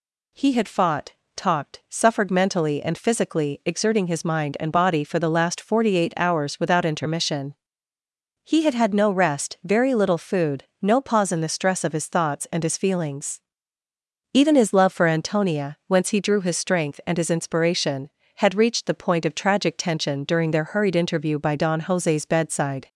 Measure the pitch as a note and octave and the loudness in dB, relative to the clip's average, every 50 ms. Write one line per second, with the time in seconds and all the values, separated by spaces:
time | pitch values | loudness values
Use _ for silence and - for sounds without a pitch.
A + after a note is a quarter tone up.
0 | _ _ _ _ _ _ _ - - C#4 B3+ A#3+ G#3 - - - F#3 E3+ D3+ C#3+ | _ _ _ _ _ _ _ 0 0 2 2 2 -2 -2 0 0 2 2 0 -2
1 | - - _ _ _ _ _ - - G3 E3+ D3 C#3 _ - - _ _ - - | -6 -12 _ _ _ _ _ -4 -2 0 0 0 -4 _ -16 -20 _ _ -4 2
2 | - A3+ - - G#3 F3+ F#3+ F3+ F#3+ G3 - F#3 D#3+ D3+ D3 C#3 - D#3+ E3 - | 2 2 2 2 -2 0 2 2 2 2 0 -2 -2 0 -2 -2 -4 -6 -6 -2
3 | - A#3 A#3 - F#3+ - - E3 D3+ C#3+ C#3+ - _ F3+ E3+ - - G#3+ A3 A3 | -2 -2 0 0 -2 -2 -2 -2 -2 -2 -4 -4 _ -6 -4 -2 -2 0 0 0
4 | F#3 F3 E3+ D#3+ - E3+ D#3+ D#3+ D3+ D3 C#3 - D#3+ D#3+ D3+ F3 F3+ F#3+ E3+ D3+ | 0 0 -4 -4 -2 -4 -2 -2 -2 -4 -6 -6 -6 -2 0 2 2 2 2 0
5 | D3+ - - E3+ E3+ D#3+ D#3+ E3 E3 F3 E3+ - - - A3 A3+ A3+ A3 F#3+ F3 | -2 -2 -2 -2 0 0 0 0 0 0 -4 -8 -6 -2 0 0 2 2 2 2
6 | E3+ E3 - - F3 F3 F3 D#3 C#3+ C#3+ - _ E3+ D#3 F3+ F3 F3 E3 D3+ - | 0 -2 -2 -2 -2 0 0 0 -2 -4 -4 _ 0 2 2 2 2 0 -2 -2
7 | - D#3 D#3+ E3 - - D#3+ C#3+ C3+ C#3+ D3 _ _ _ _ _ _ _ _ _ | -4 -4 -2 -2 -2 -4 -4 -4 -6 -8 -12 _ _ _ _ _ _ _ _ _
8 | _ _ _ _ _ _ _ _ _ - D4 D#4+ D#4 D#4 B3 A#3 A#3 G3+ G3 G3+ | _ _ _ _ _ _ _ _ _ 0 0 2 2 2 2 2 0 2 2 2
9 | G#3 G#3 F#3+ F3+ F#3 D#3+ C#3+ C#3+ - - - _ - F3 G3 A3+ B3+ C4+ C4 A3 | 2 2 2 2 2 2 0 -4 -6 -10 -12 _ -2 0 2 2 2 2 2 2
10 | G3 F#3 F3 D#3+ - - G#3 F#3 E3 D3+ C#3 C3+ - _ _ _ - G3 A3+ C4+ | 2 2 2 -2 -2 -2 0 0 0 0 -2 -4 -8 _ _ _ 2 2 2 2
11 | C4+ - A#3+ G#3+ G3+ F3+ F#3+ D#3+ D#3+ D#3 - - - F#3+ F#3 - - D#3 D#3+ D#3 | 2 2 0 2 2 2 0 -2 -2 -4 -4 0 0 0 0 0 -4 -2 -2 -4
12 | - - - F3+ E3 D3+ C#3+ - - - - E3 D#3 D#3+ - - - F#3+ F#3+ F3+ | -6 -2 0 0 0 0 -2 -6 -8 -6 -4 -2 -2 -2 -2 0 -2 0 0 0
13 | E3 D3 C#3 C#3+ - - - - _ _ _ _ _ _ _ _ _ _ _ _ | -4 -4 -6 -8 -10 -12 -12 -12 _ _ _ _ _ _ _ _ _ _ _ _
14 | _ _ _ _ _ _ - B3+ C#4+ D#4 D4+ C4+ A3 - - F#3+ F#3+ F#3+ - - | _ _ _ _ _ _ 2 4 4 6 6 4 4 4 4 4 4 4 2 2
15 | F3+ E3 D#3+ D#3+ - - - G#3 G3+ F#3 D#3 D3 C#3 C#3 D3+ _ _ _ F#3+ F#3 | 2 2 2 0 -2 -2 -2 0 0 0 -2 -2 -4 -8 -10 _ _ _ 2 2
16 | F3+ - - G3+ F3 - G3+ G#3 F3+ F3+ E3 - - - F#3+ F3 D#3 - - - | 2 2 -2 -2 0 0 0 0 0 -2 -4 -4 -2 0 0 0 0 -4 -6 -10
17 | - - E3+ E3+ E3 - E3+ E3 - - - E3 E3 E3+ F3 - - D#3+ C#3 C3+ | -6 -4 -2 -2 0 0 -2 -2 -2 -4 -2 0 0 0 0 0 -2 -2 -4 -4
18 | C3+ - _ _ _ _ _ - A3 G3 F#3 G3+ A3+ A#3 A#3 - - - D#3 _ | -8 -12 _ _ _ _ _ 0 0 2 4 4 2 2 2 -2 -4 -4 -4 _
19 | - - F3+ E3+ - D#3+ - - - G3+ G3+ G#3 - E3+ - - - F3+ D#3+ D#3 | 0 0 0 2 0 -2 -4 0 0 0 0 2 0 -2 -2 -2 -4 -4 -2 -2
20 | - D#3 C#3+ C#3 C#3+ - E3+ E3 E3 D#3+ D#3 D#3 D#3 - - G#3 G#3 G3 E3+ F3 | -2 -4 -4 -4 -2 -2 0 0 0 2 0 0 -2 -2 -2 0 0 2 2 0
21 | E3+ - F3 D#3+ D3 D#3 D3+ C#3+ - D#3 D3+ C#3+ E3+ D#3+ D#3+ D#3+ D#3 - F3+ F3+ | 0 0 -2 -2 -2 -2 -2 0 0 -2 0 0 0 0 0 -2 -2 -2 -2 0
22 | - F3 D#3 D3+ - _ E3 E3 D#3+ - - - D3+ C#3 C#3 C3+ - _ _ | 2 0 0 0 0 _ 0 0 0 -2 -4 -4 -4 -4 -4 -10 -12 _ _